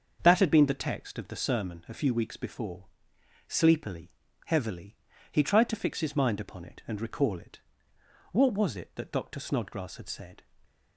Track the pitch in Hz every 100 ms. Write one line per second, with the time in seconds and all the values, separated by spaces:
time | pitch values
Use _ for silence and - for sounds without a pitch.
0 | _ _ 170 180 165 156 139 135 151 104
1 | - - 107 110 - 120 95 85 - 110
2 | 143 117 110 - 113 - 107 90 - _
3 | _ _ _ _ _ - 165 160 110 85
4 | 82 _ _ _ - 160 110 87 101 _
5 | _ _ - - 143 208 233 - 180 -
6 | 151 147 131 104 104 92 90 - - 104
7 | 110 - 131 90 92 - _ _ _ _
8 | _ _ _ 190 262 202 196 98 - -
9 | 110 139 - 143 - 131 107 104 92 -
10 | - - 87 90 _ _ _ _ _